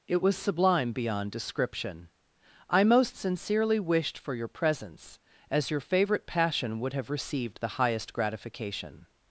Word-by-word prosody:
It 180 0 +1
was 195 0 +3
sublime 180 -8 +3
beyond 110 -4 -3
description. 85 -3 -4 0.6
I 185 +2 +6
most 240 +3 +6
sincerely 215 +4 +1
wished 165 -5 0
for 140 - -6
your 115 -1 -4
presence, 130 - -3 0.3
as 150 0 +1
your 150 - 0
favorite 195 +7 +2
passion 150 -10 0
would 130 +3 -3
have 135 -3 -4
received 135 -5 -4
the 115 -2 -4
highest 115 -2 +1
gratification. 110 -1 -5
145 Hz, 140 wpm, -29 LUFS, 115-185 Hz, 0.6 s, I